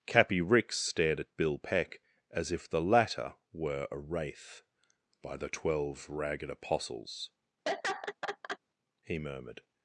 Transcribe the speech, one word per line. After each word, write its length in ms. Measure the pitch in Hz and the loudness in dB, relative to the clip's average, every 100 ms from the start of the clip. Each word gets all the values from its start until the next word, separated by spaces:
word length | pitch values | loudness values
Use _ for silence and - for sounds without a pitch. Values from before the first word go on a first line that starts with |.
| - | 6
Cappy 340 | 120 107 92 | 6 8 4
Ricks 360 | 87 120 - - | 6 4 4 -4
stared 420 | - - 80 76 | -2 2 2 2
at 160 | - - | -4 0
Bill 200 | 80 71 | 0 0
Peck 440 | - 95 80 - _ _ _ | 0 0 0 -8 _ _ _
as 200 | - 80 | -6 -4
if 180 | 85 - | -6 -2
the 120 | 82 | 0
latter 540 | 87 117 110 - 64 - _ | 6 4 4 -2 -6 -10 _
were 340 | 85 76 69 69 | -4 -2 -2 -4
a 80 | 67 | -8
wraith. 640 | 73 82 73 - - - _ _ _ _ _ _ | -4 -4 -4 -8 -18 -20 _ _ _ _ _ _
"By 140 | - | -10
the 140 | 69 71 | -8 -8
Twelve 600 | - 82 78 71 67 - | -2 0 2 0 -6 -8
Ragged 440 | 76 73 73 73 | -4 -2 -4 -6
Apostles!" 800 | 67 - 78 - 58 - - - _ _ _ - 381 392 392 415 - - 415 - - _ _ _ _ | -10 -2 -2 -2 -10 -10 -14 -14 _ _ _ -4 -2 -2 -4 -6 -8 -8 -8 -10 -12 _ _ _ _
he 180 | - 82 | -4 -4
murmured. 420 | 73 67 62 - _ _ | -2 -6 -10 -16 _ _